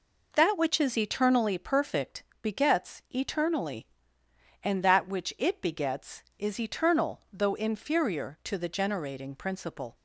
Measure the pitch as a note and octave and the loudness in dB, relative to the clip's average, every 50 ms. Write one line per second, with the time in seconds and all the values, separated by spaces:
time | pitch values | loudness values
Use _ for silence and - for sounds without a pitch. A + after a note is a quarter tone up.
0 | _ _ _ _ _ _ - C#4+ D#4+ G4 G#4+ E4+ D#4+ D#4+ - - D4+ C4 - A#3 | _ _ _ _ _ _ 2 4 4 4 4 2 0 0 2 0 0 0 0 -2
1 | G#3+ G#3 - - C4 B3+ B3+ B3 A3+ G#3+ F#3+ F3 _ - C4+ C#4 C#4+ - - D3 | -2 -2 0 2 4 4 4 4 2 0 -2 -4 _ 0 0 0 0 2 -2 -2
2 | B2+ _ _ - _ _ _ _ - A3 F#3+ - C#4 D4+ A#3 F3 - - - - | -2 _ _ -18 _ _ _ _ -6 -6 0 2 2 4 4 2 0 -6 -20 -20
3 | _ _ - B3+ C4+ - - D#4 D4+ E4+ E4+ C4+ F3 D3+ B2+ A2 - _ _ _ | _ _ -4 -4 -4 -2 -2 0 0 2 0 0 -2 -4 -6 -8 -12 _ _ _
4 | _ _ _ _ _ _ _ _ _ _ _ _ - G#3 G3 F#3+ F3+ G3 F#3 F#3+ | _ _ _ _ _ _ _ _ _ _ _ _ -2 -2 0 2 4 6 6 6
5 | - F#3 G3 F#3 F3 - - - A#3+ E4+ G4+ _ - E3+ D#3+ - D3 C3+ C3 C#3+ | 4 0 -4 -4 -4 -6 -6 0 -2 -2 -2 _ -4 -4 -2 0 -2 -2 -2 -4
6 | - - - - _ _ _ _ G3+ G#3 G3 - A#3 - - - D#4+ E4 F4 C#4 | -8 -14 -18 -18 _ _ _ _ -4 -4 -2 -2 -4 -4 -2 0 2 4 4 4
7 | E3 G#2+ A2 - _ _ - F3 G#3 G3+ G3 - G#3+ A3 A3 G3+ - - D4+ E4+ | 2 0 -4 -10 _ _ -2 0 0 0 2 0 0 -2 -2 -4 -4 -2 0 0
8 | D#4+ A3+ E3+ D3 A#2+ A#2+ D3+ _ _ - G#3 F3 F3 E3+ - - G3 G3+ G#3 F#3 | 2 0 0 -2 -4 -6 -8 _ _ -6 -4 -4 -4 -4 -2 -2 -2 -2 -2 -2
9 | D3+ C#3 C#3 C3 C3+ C3+ C#3 - - F#3+ F#3+ - - D#3+ - - C3+ A#2 - _ | -4 -6 -6 -8 -8 -10 -10 -6 -6 -6 -6 -4 -6 -10 -6 -6 -10 -10 -8 _